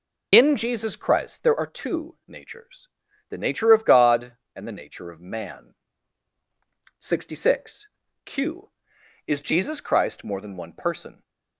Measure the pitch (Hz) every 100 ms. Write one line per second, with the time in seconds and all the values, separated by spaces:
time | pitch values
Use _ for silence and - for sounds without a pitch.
0 | _ _ _ 202 285 277 233 233 220 -
1 | - 98 - - 160 143 156 - 262 151
2 | 73 _ _ 76 71 - _ - - _
3 | _ _ _ 92 110 139 226 220 220 127
4 | 120 120 123 _ _ - 107 101 73 -
5 | 87 82 90 110 95 67 60 _ _ _
6 | _ _ _ _ _ _ _ _ _ _
7 | - 165 - 151 - - - - - _
8 | _ _ - - 254 - - _ _ _
9 | _ _ - 143 - 160 220 311 - 117
10 | 98 - 110 98 101 92 85 - 175 -
11 | - - _ _ _